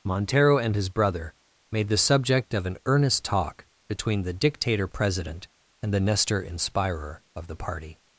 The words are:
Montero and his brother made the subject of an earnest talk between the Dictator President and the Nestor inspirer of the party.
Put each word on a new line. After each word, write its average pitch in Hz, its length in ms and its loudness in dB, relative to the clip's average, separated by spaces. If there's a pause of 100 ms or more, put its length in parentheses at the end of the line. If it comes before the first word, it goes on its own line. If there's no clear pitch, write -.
Montero 127 540 2
and 117 180 0
his 101 140 -2
brother 92 460 0 (360)
made 107 180 -2
the 107 100 2
subject 131 560 2
of 95 120 -2
an 92 200 -4
earnest 139 360 2
talk - 440 -2 (200)
between 104 360 -2
the 90 100 -4
Dictator 104 560 0
President 92 600 -2 (340)
and 107 100 -2
the 101 80 2
Nestor 101 400 2
inspirer 85 840 -4 (140)
of 90 120 -10
the 80 80 -8
party. 80 440 -10 (180)